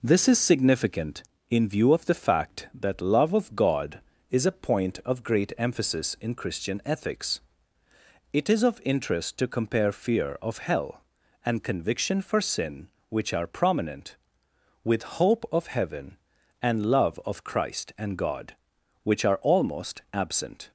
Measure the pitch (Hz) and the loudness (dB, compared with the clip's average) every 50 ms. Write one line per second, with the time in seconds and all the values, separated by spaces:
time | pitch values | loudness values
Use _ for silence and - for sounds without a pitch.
0 | - 117 160 185 - 269 247 - - - 175 135 131 131 131 - - 98 - - | 6 4 4 6 6 4 4 4 6 4 4 6 6 4 4 4 2 -2 -2 -4
1 | 80 76 - - - _ _ _ _ _ 120 117 113 101 101 101 113 127 156 170 | -6 -6 -8 -12 -18 _ _ _ _ _ 2 2 2 2 2 4 6 6 6 4
2 | - - 170 - - - 92 78 76 - _ - - - - - - 98 95 - | 4 -2 -2 2 2 2 2 2 0 -4 _ -18 -16 -16 -10 -4 -4 -4 -4 -2
3 | 87 95 104 117 147 160 185 214 - - 113 104 110 90 78 73 73 73 - - | 0 4 4 4 4 4 2 -2 -2 -2 2 4 4 4 4 2 -2 -6 -10 -16
4 | _ _ _ _ _ _ - 127 131 - - _ - - 120 98 95 92 90 - | _ _ _ _ _ _ -2 0 0 0 -2 _ -2 0 0 2 2 -2 -4 -6
5 | - - 131 123 110 - 113 101 101 - - - 117 123 120 - 104 - - 80 | -4 -4 -4 -4 0 0 0 0 0 -2 -4 -4 -2 -2 -2 -4 -4 -4 -4 -4
6 | 78 - - _ - 113 123 - - 92 85 - - - 98 101 - 135 156 - | -6 -6 -8 _ -6 -8 -8 -6 -6 -8 -6 -6 -6 -6 -6 -6 -4 -6 -6 -4
7 | - - 64 _ - - - - _ _ _ _ _ _ _ _ _ _ _ _ | -4 -8 -8 _ -8 -8 -8 -8 _ _ _ _ _ _ _ _ _ _ _ _
8 | _ _ _ _ _ _ - 147 147 - 220 214 226 247 - - - 135 135 131 | _ _ _ _ _ _ -2 -2 2 2 2 4 4 2 2 0 -2 -2 -2 -2
9 | - - 92 85 82 - - - 131 127 - 123 113 - - 117 104 101 98 - | 0 0 -2 -2 -2 -6 -4 -4 -4 -2 -2 -4 -4 0 0 2 2 2 0 -2
10 | - - 117 101 76 71 69 - - 113 117 - - 165 175 104 71 71 - - | -2 0 0 0 0 -2 -6 -6 -6 -8 -8 -6 -2 -2 0 0 -2 -6 -12 -18
11 | _ _ _ _ _ _ _ _ _ 120 117 113 - - 107 87 80 101 123 - | _ _ _ _ _ _ _ _ _ -2 -2 -2 -2 -4 -4 -2 -2 -2 -2 -2
12 | - - 190 196 190 - - 214 - - - - 85 76 71 69 85 - _ _ | -2 -2 -2 -4 -2 0 -2 -2 0 0 -4 -4 -4 -4 -6 -12 -16 -18 _ _
13 | _ _ 110 110 104 - - 85 85 - - - 175 185 185 139 87 78 69 71 | _ _ -4 -2 -2 -2 -4 -4 -4 -6 -2 0 2 2 2 0 -2 -6 -8 -12
14 | - - - _ _ _ _ _ _ _ _ _ _ _ _ _ _ 110 117 113 | -14 -18 -20 _ _ _ _ _ _ _ _ _ _ _ _ _ _ 0 0 0
15 | - - - - 175 190 233 226 - - - 170 - - - 120 98 76 73 73 | 0 -10 0 2 4 4 4 2 -2 -2 -2 -2 -2 -2 -2 -2 -2 -2 -4 -10
16 | 69 69 - _ _ _ _ _ _ _ _ _ - 123 117 110 104 110 127 135 | -12 -12 -18 _ _ _ _ _ _ _ _ _ 0 0 0 2 2 2 4 4
17 | 113 85 - - - - 98 - _ - - 104 78 64 - - - - - - | 2 2 0 -4 -8 -8 -8 -8 _ -4 -2 -2 -2 -2 -6 -10 -12 -14 -10 -8
18 | 107 104 95 87 92 80 71 64 55 - - _ _ _ _ _ _ _ _ _ | -6 -6 -4 -2 -2 -4 -4 -6 -10 -16 -20 _ _ _ _ _ _ _ _ _
19 | _ 107 104 - - 104 98 - - 139 170 190 151 92 73 76 - - - - | _ 0 0 2 2 2 2 2 2 2 4 4 2 0 -4 -6 -10 -10 -14 -16
20 | _ _ - 101 95 80 - - 76 60 - - - - | _ _ -4 -4 -4 -2 -4 -6 -6 -6 -12 -16 -18 -20